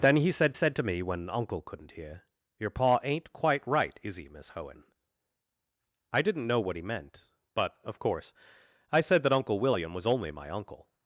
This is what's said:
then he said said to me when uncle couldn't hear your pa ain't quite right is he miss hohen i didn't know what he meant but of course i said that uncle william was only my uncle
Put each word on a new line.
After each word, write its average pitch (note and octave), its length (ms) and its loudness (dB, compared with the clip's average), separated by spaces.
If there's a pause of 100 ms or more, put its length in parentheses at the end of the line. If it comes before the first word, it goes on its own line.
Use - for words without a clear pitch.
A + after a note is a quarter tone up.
then C#3 160 8
he D#3 140 4
said D3+ 240 2
said D3+ 240 0
to C#3+ 80 -2
me F2+ 180 0
when F2+ 300 -4
uncle G#2 320 -2
couldn't D#2 300 -14
hear D#2+ 320 -14 (340)
your G#2+ 100 -4
pa B2+ 320 4
ain't C#3+ 320 -6
quite C#3+ 320 0
right B2 380 0
is G2 140 -8
he C#2+ 120 -14
miss D2 200 -18
hohen - 340 -12 (1300)
i B2+ 80 2
didn't E3 240 -2
know A#2+ 140 2
what F#2 160 -2
he E2+ 80 -8
meant F2+ 440 -10 (280)
but G2 280 -2
of G#2+ 140 -10
course F2+ 380 -4 (560)
i D#3 100 4
said E3 220 2
that C3+ 100 4
uncle B2 260 0
william F#2+ 360 0
was F2+ 100 -6
only A#2 240 2
my D2 180 -12
uncle - 440 -10 (140)